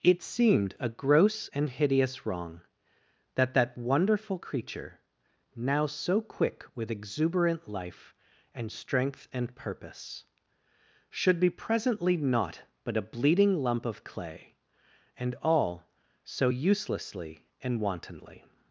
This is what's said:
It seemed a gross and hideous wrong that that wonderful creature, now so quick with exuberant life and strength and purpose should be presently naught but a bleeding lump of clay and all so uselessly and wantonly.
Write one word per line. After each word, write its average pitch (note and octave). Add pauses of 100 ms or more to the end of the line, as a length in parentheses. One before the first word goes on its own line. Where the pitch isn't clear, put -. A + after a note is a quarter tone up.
It F3
seemed C#3+
a B2
gross D3
and C#3+
hideous C3
wrong F2 (720)
that B2+
that B2
wonderful F3
creature, - (560)
now C#3
so F#3
quick - (120)
with A2+
exuberant D#3+
life F#2 (400)
and A2+
strength -
and B2
purpose - (880)
should F3
be F3+
presently G#3+
naught A#2+ (220)
but A2
a G#2+
bleeding E3
lump A#2+
of A2+
clay E2+ (640)
and B2
all A2 (400)
so -
uselessly B2 (220)
and B2
wantonly. F#2 (260)